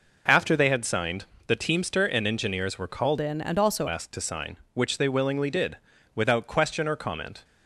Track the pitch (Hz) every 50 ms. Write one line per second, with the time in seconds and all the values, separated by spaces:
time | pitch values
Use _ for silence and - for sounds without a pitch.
0 | _ _ _ _ _ - 135 170 - - 165 147 143 135 135 123 117 - - 92
1 | 85 85 87 98 - _ - - _ - 117 - - - 160 175 - - - 190
2 | 196 - - 117 107 104 110 110 - 104 95 92 92 95 - - 92 87 - -
3 | 123 139 151 139 151 147 151 156 - - 170 196 208 214 202 - 160 - - -
4 | - - - 95 - - 87 78 71 - 82 - - _ _ 123 123 - - -
5 | 143 139 131 131 135 135 139 143 143 143 135 185 151 90 - - _ _ _ _
6 | _ _ _ 113 110 120 120 117 - - - 156 156 - - - 151 151 151 -
7 | - 110 87 80 - - 101 - - _ _ _ _